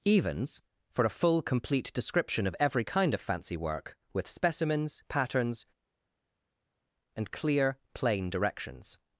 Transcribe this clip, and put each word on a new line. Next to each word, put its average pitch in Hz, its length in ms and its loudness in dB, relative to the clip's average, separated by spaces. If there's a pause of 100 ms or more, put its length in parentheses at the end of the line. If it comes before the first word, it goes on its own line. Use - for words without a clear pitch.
Evans, 120 560 2 (280)
for - 140 0
a 98 120 2
full, 165 260 4
complete 131 500 -2
description - 560 -2
of - 100 -2
every 135 280 2
kind 185 280 2
of 101 60 -2
fancy 90 380 -4
work, 78 400 -6 (160)
with 95 140 -2
specimens, 156 840 -2
patterns, 123 560 0 (1500)
and 110 160 -4
clear, 139 460 2 (140)
plain 98 380 0
directions. - 680 -4 (180)